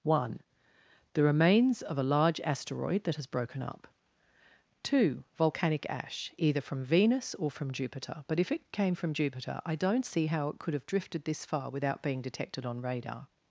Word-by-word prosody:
One, 150 -8 +1 0.7
the 150 - +3
remains 180 - +6
of 160 -3 -4
a - - +2
large 150 +4 +4
asteroid 165 +6 -2
that 165 -3 -1
has 145 -4 -7
broken 125 +1 -4
up. - - -9 0.9
Two, 220 - +3
volcanic 160 -1 +2
ash, - - -6
either 150 -3 +3
from 135 -1 -6
Venus 210 - +4
or 150 -5 -2
from 135 0 -6
Jupiter. 135 +3 -6
But 160 +1 0
if 180 - +2
it 310 - -3
came 195 -3 +1
from 170 -2 -3
Jupiter, 140 -4 -2
I 160 -3 -2
don't 195 +10 +2
see 165 -9 0
how 155 -2 0
it 150 - -6
could 165 - -4
have 145 -3 -4
drifted 185 -5 -3
this 155 -1 -3
far 150 -4 -3
without 140 0 -2
being 135 -3 -2
detected 130 0 -6
on 120 0 -5
radar." 125 -1 -6
150 Hz, 180 wpm, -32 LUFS, 135-170 Hz, 0.9 s, remains